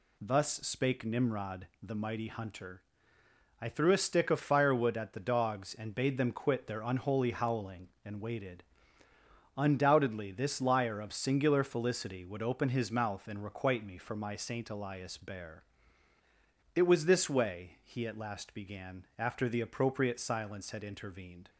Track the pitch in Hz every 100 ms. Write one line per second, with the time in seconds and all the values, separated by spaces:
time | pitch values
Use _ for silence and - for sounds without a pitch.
0 | _ _ 104 135 147 - - - 131 127
1 | 113 117 123 107 98 92 95 _ 95 107
2 | 110 110 113 - 110 - 92 92 _ _
3 | _ _ _ _ _ _ 120 - 160 190
4 | - 175 170 160 - 143 143 127 117 110
5 | 110 107 95 120 113 104 95 - 110 101
6 | 135 135 123 - - 131 - 110 113 127
7 | 143 135 123 101 117 113 95 90 90 _
8 | 104 104 113 117 98 87 - _ _ _
9 | - _ _ - _ - 147 139 143 151
10 | 135 107 101 95 139 - 127 127 120 104
11 | 104 - - 139 151 139 135 120 117 117
12 | 107 95 90 104 113 127 139 127 110 117
13 | 113 98 - 101 104 - 135 123 104 92
14 | - 107 104 104 - 117 110 104 98 95
15 | 92 - - 95 85 78 _ _ _ _
16 | _ _ _ _ _ _ _ - 180 175
17 | 156 180 - 135 110 87 92 - _ 123
18 | 113 107 107 101 - - 95 101 92 92
19 | - - 117 - 123 117 113 - 135 131
20 | 131 120 - 113 107 104 - 110 104 98
21 | 104 90 90 87 95